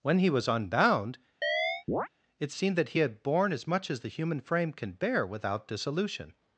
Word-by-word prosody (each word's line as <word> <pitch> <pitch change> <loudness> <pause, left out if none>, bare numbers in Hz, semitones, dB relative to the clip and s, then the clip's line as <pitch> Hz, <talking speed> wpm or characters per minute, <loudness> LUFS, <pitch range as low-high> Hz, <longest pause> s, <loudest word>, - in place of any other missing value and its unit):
When 150 +6 +3
he 185 0 +5
was 125 -7 +1
unbound, 115 +2 +3 1.2
it 150 -1 -5
seemed 190 +4 0
that 165 - +2
he 165 - +1
had 135 -9 +2
borne 170 +7 +2
as 125 -3 -6
much 185 +1 -1
as 140 - -3
the 115 - -8
human 160 +1 -3
frame 170 +2 0
can 100 - -8
bear 90 - +1
without 105 +1 -5
dissolution. 145 - -3
145 Hz, 180 wpm, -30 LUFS, 115-170 Hz, 1.2 s, he